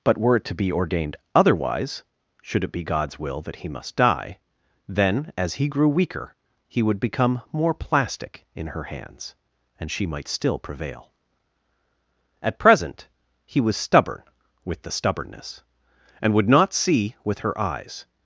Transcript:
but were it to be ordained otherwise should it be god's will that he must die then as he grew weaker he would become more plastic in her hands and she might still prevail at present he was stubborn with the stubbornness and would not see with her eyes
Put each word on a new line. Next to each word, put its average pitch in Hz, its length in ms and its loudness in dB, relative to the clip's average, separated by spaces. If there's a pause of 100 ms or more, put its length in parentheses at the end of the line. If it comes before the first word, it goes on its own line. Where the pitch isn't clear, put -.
but 117 140 4
were 120 200 4
it - 80 -2
to 87 100 -6
be 92 160 0
ordained 82 440 -2 (200)
otherwise 95 680 2 (380)
should - 220 0
it - 80 -6
be 87 120 -4
god's 78 360 -2
will 71 220 -4
that 82 160 -10
he - 100 -10
must 69 280 -10
die 92 420 2 (500)
then 101 500 0
as 90 180 -2
he 139 120 0
grew 143 200 2
weaker 147 480 -2 (320)
he 117 160 0
would 107 160 2
become 123 420 0 (100)
more 160 220 0
plastic - 720 -4 (100)
in 80 120 -6
her 78 180 -8
hands - 500 -14 (440)
and - 120 -8
she - 140 -4
might 73 220 -8
still 110 300 -2
prevail 69 540 -10 (1300)
at - 180 -4
present 151 480 4 (380)
he - 160 0
was 110 160 2
stubborn - 460 2 (420)
with 87 160 -6
the 80 100 -12
stubbornness - 680 -6 (600)
and 110 120 2
would 104 160 4
not 156 240 6
see 120 500 0
with 101 160 -2
her - 200 -4
eyes 85 460 -6 (200)